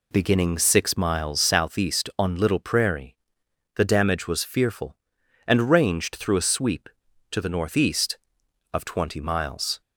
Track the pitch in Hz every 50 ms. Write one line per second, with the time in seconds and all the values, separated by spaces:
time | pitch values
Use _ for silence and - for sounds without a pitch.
0 | _ _ - 101 87 - 98 92 90 85 85 82 - - - 104 - - - -
1 | 90 82 82 80 78 76 73 - - - 95 87 82 80 - 101 98 80 - -
2 | - - - - 98 92 90 87 104 107 98 82 _ - - 117 117 101 82 71
3 | 65 65 _ _ _ _ _ _ _ _ _ _ _ _ _ - 104 98 110 101
4 | 101 98 92 87 - - 85 - - - - 131 127 117 - - - 69 - _
5 | _ _ _ _ _ _ _ _ _ - 120 120 117 127 160 175 151 98 85 82
6 | - - - - - - 101 90 - - - - 135 - 85 - _ - _ _
7 | _ _ _ _ _ _ - - 87 90 87 87 82 80 - 147 147 95 76 -
8 | - - - _ _ _ _ _ _ _ _ _ _ _ - 78 - - - 92
9 | 82 80 - 76 73 82 82 82 78 69 65 - - - - - _ _ _